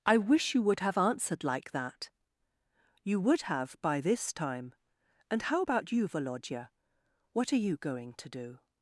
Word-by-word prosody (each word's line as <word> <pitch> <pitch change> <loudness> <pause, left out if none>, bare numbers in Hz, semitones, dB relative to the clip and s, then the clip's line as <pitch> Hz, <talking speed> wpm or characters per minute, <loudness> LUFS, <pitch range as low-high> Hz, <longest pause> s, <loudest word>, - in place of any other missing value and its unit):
"I 215 +2 +8
wish 275 +8 +4
you 250 - +5
would 205 -1 +3
have 195 +2 0
answered 215 +6 +2
like - - -3
that. - - -6 0.9
You 205 -1 0
would 290 - +3
have 130 0 -3
by 150 -3 +1
this 220 - +1
time. 125 -5 -6 0.6
And 225 +1 0
how 330 +8 +1
about 260 -11 0
you, 235 -4 +2
Volodya, 130 -5 -6 0.6
what 245 +5 0
are 260 -4 +4
you 190 -6 0
going 125 -5 -7
to - - -14
do?" 125 0 -12
195 Hz, 170 wpm, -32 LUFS, -, 0.9 s, I